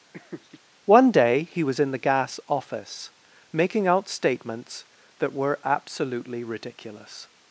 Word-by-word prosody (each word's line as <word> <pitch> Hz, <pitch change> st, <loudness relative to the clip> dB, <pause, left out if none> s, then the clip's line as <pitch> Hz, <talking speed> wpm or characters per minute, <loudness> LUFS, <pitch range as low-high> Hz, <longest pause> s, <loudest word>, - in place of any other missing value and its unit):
One 245 Hz, +4 st, +9 dB
day 140 Hz, -, +4 dB
he 170 Hz, -, -3 dB
was 135 Hz, -4 st, -2 dB
in 145 Hz, -2 st, +1 dB
the 130 Hz, -, -4 dB
gas 135 Hz, 0 st, 0 dB
office, -, -, -6 dB, 0.4 s
making 180 Hz, +5 st, 0 dB
out 190 Hz, +3 st, +2 dB
statements 120 Hz, -, -4 dB, 0.4 s
that -, -, -1 dB
were 140 Hz, +1 st, -2 dB
absolutely 125 Hz, -3 st, -4 dB
ridiculous. 115 Hz, -2 st, -13 dB
135 Hz, 120 wpm, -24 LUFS, 120-170 Hz, 0.4 s, One